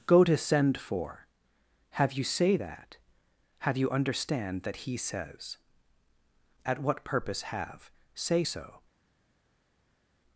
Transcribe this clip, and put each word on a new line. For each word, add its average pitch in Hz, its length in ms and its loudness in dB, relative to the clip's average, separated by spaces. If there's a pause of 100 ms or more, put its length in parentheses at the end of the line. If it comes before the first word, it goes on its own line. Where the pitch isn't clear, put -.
Go 175 180 10
to 165 140 6
send 139 400 4
for. - 500 -8 (640)
Have 135 220 2
you 131 100 -4
say 180 340 2
that? 90 420 -10 (640)
Have 131 160 0
you 131 140 0
understand 127 720 -2
that 104 140 -6
he 127 200 -8
says? - 600 -8 (1080)
At 127 140 -2
what 143 260 -2
purpose - 380 -4
have - 480 -10 (240)
say 170 280 0
so - 400 -8 (1600)